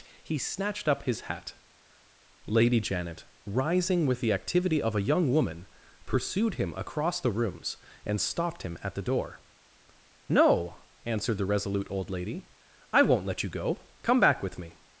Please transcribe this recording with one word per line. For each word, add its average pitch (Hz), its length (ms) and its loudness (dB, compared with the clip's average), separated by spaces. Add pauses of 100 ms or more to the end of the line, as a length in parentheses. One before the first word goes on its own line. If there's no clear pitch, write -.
(240)
He 160 140 -2
snatched - 500 -4
up 143 160 2
his 117 180 -2
hat. - 340 -8 (920)
Lady 117 320 4
Janet, 90 460 -4 (200)
rising 165 600 0
with 127 160 0
the 110 120 2
activity 165 480 0
of 104 140 0
a 104 60 2
young 139 300 2
woman, 92 360 0 (380)
pursued 196 500 0
him 85 200 -2
across 151 460 -4
the 120 100 0
rooms, 98 460 -4 (280)
and 104 140 0
stopped - 440 -4
him 85 200 -6
at 98 120 -6
the 101 60 -2
door. 92 400 -4 (840)
"No," 151 560 2 (220)
answered 110 320 -2
the 98 80 0
resolute 101 440 0
old 95 200 -4
lady, 98 400 -6 (420)
"I 247 100 6
won't 123 240 4
let 95 180 -2
you 98 60 -4
go. 95 300 -2 (220)
Come 254 180 4
back 165 220 4
with 95 160 -4
me." 85 200 -12 (240)